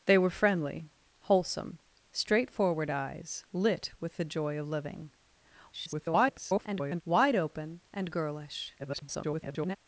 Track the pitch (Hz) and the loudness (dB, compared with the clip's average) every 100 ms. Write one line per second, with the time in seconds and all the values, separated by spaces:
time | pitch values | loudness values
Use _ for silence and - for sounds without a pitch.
0 | - 196 185 - 208 185 147 - 156 _ | 6 6 6 4 2 2 -2 -6 -12 _
1 | _ _ - 190 170 - - 165 _ _ | _ _ 4 4 4 -6 -8 -12 _ _
2 | _ - - 214 254 - 190 160 151 143 | _ -6 2 2 2 0 2 2 -2 -2
3 | 139 139 165 - - 175 214 180 - - | -4 -8 -10 -12 -8 0 2 2 -6 -8
4 | 165 - 156 160 151 147 147 151 147 - | -8 -4 -4 -2 -2 -4 -4 -4 -6 -12
5 | 151 _ _ _ _ - - - - 151 | -14 _ _ _ _ -20 -18 -14 -8 -6
6 | - 165 262 - - 196 - 196 143 170 | 2 4 4 0 0 0 0 -4 -2 -4
7 | - 170 277 226 156 - 156 170 _ 196 | 2 4 6 4 2 -4 -10 -12 _ -6
8 | 180 165 156 151 147 - - _ 143 - | -4 -2 -2 -4 -8 -10 -10 _ -8 -8
9 | 143 - 156 156 - 147 160 190 | -6 -6 -4 -4 -6 -4 -4 -4